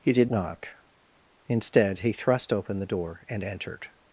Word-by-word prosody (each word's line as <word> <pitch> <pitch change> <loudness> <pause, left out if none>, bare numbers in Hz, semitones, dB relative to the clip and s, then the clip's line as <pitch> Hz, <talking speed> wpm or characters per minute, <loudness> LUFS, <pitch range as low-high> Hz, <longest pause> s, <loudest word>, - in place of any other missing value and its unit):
He - - +4
did 125 0 +5
knock. 90 -8 -3 0.8
Instead 105 -4 +4
he 115 - +1
thrust 125 +4 +2
open 100 0 -2
the 100 - -4
door 85 -1 -5
and 110 -6 -5
entered. 100 -1 -8
100 Hz, 160 wpm, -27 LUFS, 95-120 Hz, 0.8 s, did